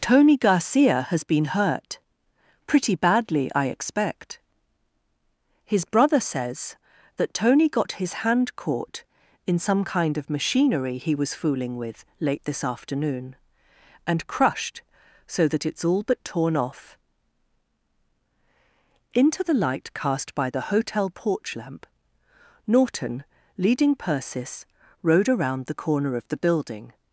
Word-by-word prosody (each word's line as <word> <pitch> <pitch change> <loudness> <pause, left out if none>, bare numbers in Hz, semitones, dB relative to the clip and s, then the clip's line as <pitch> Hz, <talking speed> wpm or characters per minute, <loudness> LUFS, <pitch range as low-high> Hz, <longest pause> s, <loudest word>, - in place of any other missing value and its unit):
"Tony 290 +4 +8
Garcia 245 +4 +4
has 165 -4 -2
been 155 -1 +2
hurt; 200 +6 -1 0.7
pretty 270 -9 +3
badly, 175 - +2
I 140 -1 +2
expect. 210 - -5 1.2
His 200 -5 0
brother 280 - +5
says 125 - -5 0.4
that - - -2
Tony 270 - +5
got 230 -6 -1
his 185 +3 -5
hand 245 +2 +2
caught 465 0 -5 0.4
in 175 -2 +1
some 195 +2 +1
kind 165 -5 -1
of 145 -2 -6
machinery 145 - +1
he 145 +4 -2
was 145 -1 -1
fooling 130 -6 -2
with 115 -2 -9 0.2
late 145 -2 -2
this 145 0 -4
afternoon 130 0 -4 0.7
and 170 -2 -1
crushed 270 - 0 0.4
so 165 -4 +2
that 155 0 -2
it's 155 - -5
all 180 +4 +1
but 255 +3 -1
torn 165 -2 -1
off." 135 -2 -5 2.2
Into 300 +9 +4
the 330 -4 +1
light 140 - -2
cast 140 -1 -3
by 140 -3 -1
the 130 +8 -5
hotel 210 -2 0
porch 390 - -4
lamp - - -14 0.8
Norton, 230 - +1 0.3
leading 250 +9 +3
Persis, 135 - -5 0.4
rode 170 +6 +5
around 130 - 0
the 155 - -8
corner 140 -4 -1
of 120 - -5
the - - -3
building. 150 -11 -2
170 Hz, 130 wpm, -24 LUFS, 140-230 Hz, 2.2 s, Tony